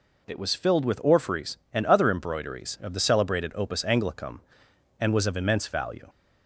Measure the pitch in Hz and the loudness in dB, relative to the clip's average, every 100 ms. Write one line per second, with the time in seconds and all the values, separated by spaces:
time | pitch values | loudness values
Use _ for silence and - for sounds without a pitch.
0 | _ _ - - 95 - 185 170 127 101 | _ _ -14 -8 -6 -2 2 2 2 0
1 | 143 165 - 85 - - _ 113 107 202 | 4 4 4 -4 -6 -14 _ -4 4 6
2 | 139 92 87 78 71 64 - - 104 90 | 6 2 -2 -4 -6 -10 -12 -10 -8 -2
3 | - 110 95 90 85 - 98 90 98 117 | 2 4 4 0 -4 -6 -4 -4 0 0
4 | 98 - 67 58 _ _ _ _ _ _ | 0 -6 -12 -12 _ _ _ _ _ _
5 | 110 110 101 90 95 107 - 78 62 - | 0 2 0 0 0 0 -2 -6 -6 -10
6 | - _ _ _ | -18 _ _ _